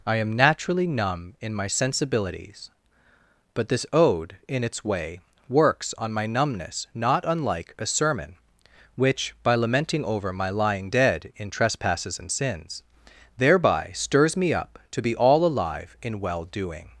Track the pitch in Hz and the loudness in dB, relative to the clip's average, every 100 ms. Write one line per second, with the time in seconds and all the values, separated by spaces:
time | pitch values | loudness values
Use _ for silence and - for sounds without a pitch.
0 | - 110 107 113 139 160 - 180 180 131 | -2 -2 0 4 4 4 -2 -2 0 0
1 | 98 87 87 - 113 104 98 - 131 135 | -2 -4 -10 -12 -8 -4 -4 0 0 0
2 | 139 120 95 85 98 - - _ _ _ | 0 0 0 -6 -12 -18 -20 _ _ _
3 | _ _ _ _ _ - 110 127 - 156 | _ _ _ _ _ -4 0 0 2 4
4 | 165 87 82 - - 135 117 - 107 92 | 4 4 -4 -14 -8 -4 -4 -6 -4 -2
5 | 80 90 _ _ - 131 147 - - - | -4 -10 _ _ 0 4 4 2 -8 -8
6 | 110 107 110 117 147 104 80 - - 113 | -4 -4 -2 0 -2 -2 -8 -10 -10 -4
7 | 117 156 165 165 127 90 - - 110 - | 0 0 0 -2 -2 -4 -6 -8 -4 0
8 | 156 123 73 90 _ _ _ _ _ - | 0 -2 -8 -16 _ _ _ _ _ 0
9 | 131 135 - - 123 120 117 131 160 160 | 2 2 -6 -2 0 2 2 0 0 -4
10 | 104 107 95 92 95 101 107 98 95 123 | -2 -2 -4 -4 -4 0 0 0 0 4
11 | 131 80 - - 104 - 113 - 101 87 | 4 2 -6 -12 -12 0 0 0 -2 -2
12 | 98 - 92 - 135 85 - - _ _ | -4 -10 -6 -4 -4 -6 -12 -16 _ _
13 | - - - - 131 185 131 80 82 - | -20 -20 -20 2 4 6 4 2 -2 -8
14 | - 139 156 185 180 104 - - _ - | 0 4 4 2 0 -2 -4 -16 _ -4
15 | 117 113 123 151 175 127 85 76 - - | -4 4 6 6 4 0 -4 -6 -12 -12
16 | 120 104 98 87 87 104 92 80 85 - | -8 -6 -4 -4 -6 -6 -6 -8 -16 -20